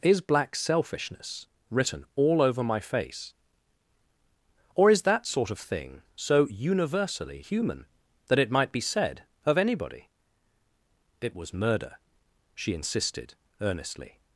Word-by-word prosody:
Is 185 Hz, +2 st, +6 dB
black 145 Hz, -3 st, +1 dB
selfishness 160 Hz, -1 st, -2 dB, 0.2 s
written 110 Hz, -, 0 dB
all 150 Hz, +3 st, +5 dB
over 130 Hz, -2 st, +3 dB
my 110 Hz, -2 st, 0 dB
face? 95 Hz, -, -5 dB, 1.4 s
Or 195 Hz, +3 st, +8 dB
is 215 Hz, -3 st, +7 dB
that -, -, +3 dB
sort -, -, -1 dB
of -, -, -7 dB
thing 65 Hz, +1 st, -8 dB
so 145 Hz, -1 st, +4 dB
universally 165 Hz, -, -2 dB
human 200 Hz, -, -3 dB, 0.4 s
that 130 Hz, -, +4 dB
it 135 Hz, -2 st, +4 dB
might 135 Hz, 0 st, +3 dB
be 125 Hz, -, -3 dB
said 115 Hz, -, -1 dB, 0.2 s
of 150 Hz, +2 st, +4 dB
anybody?" 225 Hz, +5 st, -1 dB, 1.1 s
"It -, -, -5 dB
was 85 Hz, -2 st, -11 dB
murder," 110 Hz, +4 st, -2 dB, 0.6 s
she -, -, -3 dB
insisted -, -, -3 dB, 0.3 s
earnestly. 95 Hz, -5 st, -6 dB
135 Hz, 125 wpm, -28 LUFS, 105-170 Hz, 1.4 s, Or